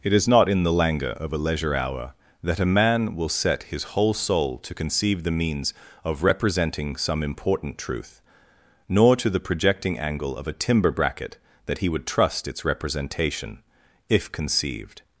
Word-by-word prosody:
It 100 - 0
is 105 +1 +5
not 115 -5 +7
in 95 -3 +2
the 85 -1 +2
languor 80 -4 +1
of 80 0 -8
a 80 - -2
leisure 80 -1 -1
hour 65 0 -4 0.3
that 85 -1 -2
a 95 - +2
man 110 +4 +3
will 80 -1 -3
set - - +1
his - - -6
whole 105 +2 +1
soul 110 - 0
to - - -11
conceive 90 +4 0
the 85 -1 -1
means 75 -5 -2 0.3
of 80 0 -4
representing 85 - +1
some 75 +4 -1
important 75 -2 -3
truth, - - -8 0.7
nor 115 +7 +7
to 125 -2 0
the 95 -2 0
projecting 95 +1 0
angle 75 -3 -4
of - - -10
a 75 - -4
timber 110 +7 +3
bracket - - -3 0.3
that - - -3
he 95 -2 0
would 80 - -4
trust - - +1
its - - -8
representation, 70 -2 -3 0.5
if - - +2
conceived. - - -2
85 Hz, 175 wpm, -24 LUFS, 75-100 Hz, 0.7 s, not